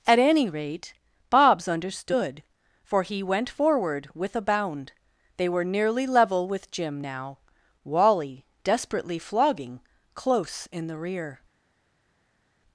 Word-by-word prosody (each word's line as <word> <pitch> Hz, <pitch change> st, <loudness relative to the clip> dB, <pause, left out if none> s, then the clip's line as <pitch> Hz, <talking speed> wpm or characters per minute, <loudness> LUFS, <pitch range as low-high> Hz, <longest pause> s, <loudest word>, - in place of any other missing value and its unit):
At 235 Hz, +1 st, +8 dB
any 285 Hz, -2 st, +5 dB
rate, 150 Hz, 0 st, -8 dB, 0.4 s
Bobs 245 Hz, -9 st, +7 dB
understood, 170 Hz, -, -3 dB, 0.4 s
for 195 Hz, -2 st, +1 dB
he 200 Hz, +2 st, -6 dB
went 195 Hz, +6 st, -1 dB
forward 180 Hz, -, 0 dB
with 190 Hz, +7 st, -6 dB
a 235 Hz, -, -1 dB
bound. 195 Hz, -10 st, -2 dB, 0.5 s
They 180 Hz, -, 0 dB
were 175 Hz, 0 st, -1 dB
nearly 215 Hz, +7 st, 0 dB
level 225 Hz, -8 st, +4 dB
with 195 Hz, -1 st, -7 dB
Jim 150 Hz, -5 st, -5 dB
now, 135 Hz, -1 st, -9 dB, 0.5 s
Wally, 155 Hz, -6 st, +2 dB, 0.2 s
desperately 190 Hz, -5 st, -1 dB
flogging, 165 Hz, -, -1 dB, 0.3 s
close 245 Hz, -, -2 dB
in 165 Hz, -2 st, -7 dB
the 160 Hz, -1 st, -9 dB
rear. 165 Hz, -5 st, -8 dB
185 Hz, 120 wpm, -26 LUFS, 155-220 Hz, 0.5 s, At